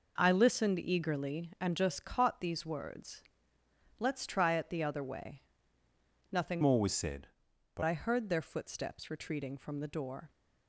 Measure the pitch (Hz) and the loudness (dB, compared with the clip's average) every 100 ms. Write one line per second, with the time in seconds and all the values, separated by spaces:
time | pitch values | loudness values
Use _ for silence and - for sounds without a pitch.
0 | _ - 180 185 247 - 208 180 - 180 | _ 2 4 8 6 6 0 0 2 0
1 | 160 147 139 151 170 - 185 170 190 - | 0 -2 -2 -6 -8 -4 -2 2 0 0
2 | - - 247 - 170 160 160 147 78 - | -6 2 2 2 -4 -4 -4 -6 -6 -10
3 | - - _ _ _ _ _ _ _ _ | -14 -18 _ _ _ _ _ _ _ _
4 | 247 269 - 196 170 165 - 170 151 147 | -4 -2 -4 2 4 2 0 -2 -2 -2
5 | 131 101 - 139 _ _ _ _ _ _ | -6 -8 -10 -14 _ _ _ _ _ _
6 | _ _ _ 185 165 170 143 123 98 - | _ _ _ -4 -2 2 6 6 4 0
7 | 80 69 - _ _ _ _ - 160 170 | -4 -6 -12 _ _ _ _ -2 -2 -2
8 | - 240 214 165 - 175 - - - - | -2 -2 0 -2 -2 -8 -8 -8 -8 -8
9 | - 156 - 151 135 139 - 147 147 160 | -12 -10 -6 -6 -4 -8 -8 -6 -4 -6
10 | 131 135 156 _ _ _ | -6 -8 -14 _ _ _